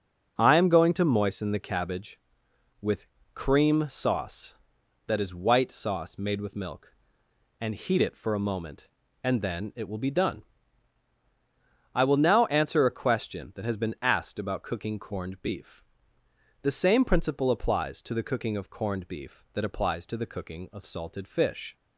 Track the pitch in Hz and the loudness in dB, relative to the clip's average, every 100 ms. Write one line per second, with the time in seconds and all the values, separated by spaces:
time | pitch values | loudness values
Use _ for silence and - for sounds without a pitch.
0 | _ _ _ - 117 156 180 165 165 170 | _ _ _ 2 6 6 8 6 6 4
1 | 165 113 101 - 104 101 - 92 90 92 | 2 4 2 0 -2 -2 -2 -4 -2 -6
2 | 101 - _ _ _ _ _ _ 104 101 | -8 -20 _ _ _ _ _ _ -2 -2
3 | - _ _ - - 139 151 156 151 - | -6 _ _ -6 2 4 4 2 0 -2
4 | 123 87 67 - - _ _ _ _ _ | 0 0 -4 -12 -14 _ _ _ _ _
5 | - 107 95 90 95 123 127 - 110 92 | -4 -2 -2 -2 2 4 2 -4 -4 -4
6 | 85 - 101 101 101 101 90 71 _ _ | -6 -6 -4 -4 -4 -6 -8 -10 _ _
7 | _ _ _ _ _ _ 113 98 - 185 | _ _ _ _ _ _ -6 -6 -2 2
8 | 92 - 110 104 101 95 82 69 - _ | 2 0 -2 0 0 -2 -6 -14 -20 _
9 | _ _ 127 123 92 85 104 - 95 107 | _ _ -2 0 -2 -4 -8 -8 -8 -4
10 | 131 143 185 101 - _ _ _ _ _ | -2 0 0 -2 -18 _ _ _ _ _
11 | _ _ _ _ _ _ _ _ _ 127 | _ _ _ _ _ _ _ _ _ 0
12 | 135 143 156 214 240 147 151 160 131 - | 4 4 6 4 4 2 2 2 2 2
13 | 131 113 - 85 71 98 110 107 110 - | 2 2 -2 -10 -10 -8 -6 -2 -4 -2
14 | 127 101 - - 98 95 - 113 107 107 | 0 0 -2 -8 -6 -6 -6 -6 -6 -8
15 | - 98 90 92 - 90 - - _ _ | -6 -6 -6 -6 -6 -6 -10 -20 _ _
16 | _ _ _ _ _ _ 139 - 185 233 | _ _ _ _ _ _ -4 2 4 4
17 | 254 170 - 139 131 117 - 95 73 71 | 4 4 2 -2 0 0 0 0 -2 -8
18 | - 113 - 123 117 104 95 - 107 98 | -6 -4 -2 -4 -2 -4 -6 -6 -4 -4
19 | 87 82 67 - _ - 104 - 95 82 | -6 -10 -12 -18 _ -6 -6 -2 -2 -2
20 | - 113 117 - - 82 92 104 - 92 | -6 -6 -4 -6 -8 -10 -10 -12 -10 -8
21 | 82 101 95 - 139 - - - _ | -8 -8 -6 0 0 -2 -14 -18 _